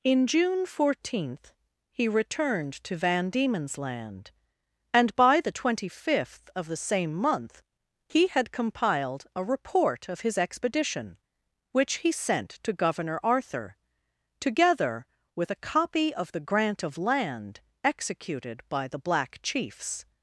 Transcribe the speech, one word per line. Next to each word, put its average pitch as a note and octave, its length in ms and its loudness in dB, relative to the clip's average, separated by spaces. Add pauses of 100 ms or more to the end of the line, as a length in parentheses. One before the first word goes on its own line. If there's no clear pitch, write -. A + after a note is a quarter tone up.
In C4 220 6
June F4+ 400 2
fourteenth A3+ 880 -2 (380)
he A#3+ 160 0
returned G#3+ 680 0 (120)
to F3+ 120 -6
Van F3+ 320 2
Diemen's A3+ 480 0
Land, A#2 540 -8 (600)
and A#3+ 240 4
by B3+ 240 8
the A3+ 120 -2
twenty G#3+ 540 -4
fifth G#3 520 -2
of E3+ 120 -4
the E3 100 -4
same F3 360 -2
month F3 500 -2 (440)
he F4 220 4
had B3+ 240 0
compiled D#3+ 840 0
a F#3 80 -4
report B3 640 0
of F3+ 140 -6
his A3 180 0
expedition, F3+ 760 -2 (560)
which C4 220 2
he E4 180 0
sent C3+ 380 -2 (120)
to - 80 -2
Governor E3 540 0
Arthur, C#3+ 500 -2 (640)
together A3 680 2 (300)
with E3+ 160 -2
a - 120 -8
copy D#4 520 0
of F3+ 160 -6
the E3 100 -6
grant G#3 440 0
of C#3+ 120 -6
land E3 640 -4 (240)
executed C3 840 -4
by C3+ 180 -2
the C#3 120 -8
black D3+ 440 -2
chiefs. - 640 -6 (180)